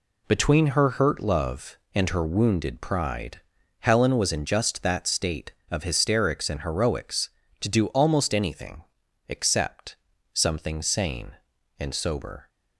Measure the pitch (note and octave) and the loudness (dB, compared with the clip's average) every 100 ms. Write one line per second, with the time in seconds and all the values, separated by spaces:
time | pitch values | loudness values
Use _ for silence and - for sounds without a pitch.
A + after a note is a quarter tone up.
0 | _ _ _ A2 - D3 D3+ C#3 C#3 - | _ _ _ 0 4 4 4 4 2 4
1 | C3+ D3+ G#2+ E2+ C2 B1+ - - _ G2+ | 0 2 0 0 0 -6 -14 -20 _ -2
2 | F#2+ F2+ D#2+ F#2 A#2+ F2+ C#2+ B1 - F#2 | 0 0 0 2 2 2 -2 -8 -4 -2
3 | D2 A#1 A1+ - _ _ _ _ - A2+ | -2 -4 -10 -16 _ _ _ _ 4 4
4 | B2+ B2+ F#2+ D2+ D2+ G#2 A2+ - F#2 F2+ | 4 2 0 -2 0 0 0 -2 -2 -2
5 | - - F#2 D#2 - _ _ E2 F2 D#2+ | -2 -2 -2 -4 -10 _ _ -6 -2 -2
6 | - A2 F#2+ D2 - D#2+ E2+ E2 A#2+ D#2 | 0 2 0 -2 -4 -4 -4 0 0 0
7 | - - - _ _ _ G2+ A2+ G#2 C3 | -6 -8 -8 _ _ _ 0 2 2 2
8 | D#3 D3+ - G#2 F#2+ C#2+ G#1 - - _ | 4 4 2 0 -2 -6 -14 -16 -20 _
9 | _ _ - - - A2+ E2 - - - | _ _ -12 -4 0 0 -2 -6 -20 -20
10 | _ _ _ - E2 D#2 D#2 D#2 - - | _ _ _ -2 0 0 -4 -4 -2 -2
11 | F2+ B1 G1+ - _ _ _ _ C#2+ - | -2 -4 -10 -18 _ _ _ _ -6 -4
12 | F2 D2+ G1+ G1+ - _ _ | -4 -4 -8 -14 -18 _ _